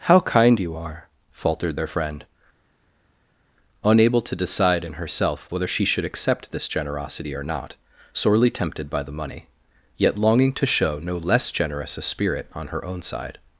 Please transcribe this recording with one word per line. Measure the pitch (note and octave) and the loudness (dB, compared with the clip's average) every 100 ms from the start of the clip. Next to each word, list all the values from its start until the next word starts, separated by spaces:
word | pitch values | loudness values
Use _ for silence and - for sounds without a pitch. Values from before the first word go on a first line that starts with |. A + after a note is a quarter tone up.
'How | - F3+ | 6 4
kind | - A#2+ A#2+ A2+ | 6 6 6 6
you | F2 | 0
are!' | D#2+ E2 E2 - _ _ | -6 -8 -10 -16 _ _
faltered | - - D#2+ E2+ | -4 -2 0 -2
their | D2+ D#2+ | -2 -4
friend, | F2 D2+ D2+ - _ _ _ _ _ _ _ _ _ _ _ _ _ _ _ | -2 -4 -6 -14 _ _ _ _ _ _ _ _ _ _ _ _ _ _ _
unable | G#2+ A2 A#2 B2 | 4 6 6 4
to | - F#2 | -2 -4
decide | F2+ - F#2 F2 | -2 2 2 2
in | D#2 | -4
herself | D#2+ E2+ - F2+ D2 - | -8 -6 -2 -2 -2 -8
whether | F2+ F2+ | -4 -4
she | - | 0
should | G2+ - | 0 0
accept | E2 - - B2+ - | -4 -2 -2 -2 -4
this | - - | -8 -4
generosity | E2 D2 D2 C#2+ - D2 | -4 -4 -6 -6 -6 -6
or | C#2 | -6
not | D2 D2+ C#2 - _ _ - | -6 -6 -8 -18 _ _ -8
sorely | - G#2+ G#2+ A#2+ | 0 4 6 4
tempted | - E2+ - D2 | 2 -4 -4 -6
by | D2 | -6
the | C#2+ | -6
money, | D2 D2+ C#2+ - _ _ _ _ - | -8 -8 -10 -18 _ _ _ _ 0
yet | G2 G#2 | 0 4
longing | G#2+ A#2 C3+ | 2 4 2
to | C3+ C3+ | 0 -2
show | - E2+ D2 | 0 0 -2
no | E2+ F2+ | -6 -4
less | E2 B2 - | 0 0 0
generous | - D#2 D2 - - | -2 -4 -4 -6 -2
a | |
spirit | - - G2+ C#2+ - | -2 0 -2 -2 -6
on | E2 D#2 | -10 -8
her | D#2+ | -8
own | F2 F#2 | -6 -8
side. | - A#1 - - _ | -6 -8 -10 -14 _